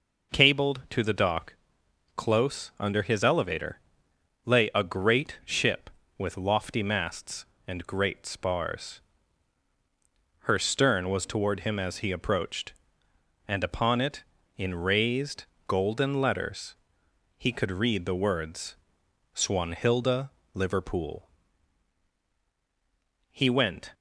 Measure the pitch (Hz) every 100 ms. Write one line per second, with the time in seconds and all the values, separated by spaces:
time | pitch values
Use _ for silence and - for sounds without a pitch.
0 | _ _ _ - 139 139 139 135 - -
1 | 110 101 95 82 - - _ _ _ _
2 | _ - - 110 139 - - - 101 104
3 | 101 107 117 165 90 82 76 - _ _
4 | _ _ _ _ - 120 107 - 92 95
5 | 101 123 151 - - - 117 - - -
6 | _ - 95 - 92 107 - 117 101 101
7 | 82 - - - - _ - 90 - 95
8 | 98 - - - 92 90 80 - - -
9 | _ _ _ _ _ _ _ _ _ _
10 | _ _ _ _ - 101 - - 135 101
11 | 90 95 - 110 101 95 110 104 92 -
12 | 104 87 - 95 - - - - _ _
13 | _ _ _ _ - 98 92 - 117 120
14 | 139 - _ _ _ - 92 87 90 101
15 | 117 123 143 - - _ - 95 98 113
16 | 139 139 131 101 - - - - _ _
17 | _ _ _ _ 127 117 98 92 120 101
18 | 87 92 104 85 80 85 - - _ _
19 | _ _ _ - - 95 85 82 120 123
20 | 123 127 139 _ _ 92 92 95 - 92
21 | 76 78 _ _ _ _ _ _ _ _
22 | _ _ _ _ _ _ _ _ _ _
23 | _ _ _ - 131 123 110 87 - -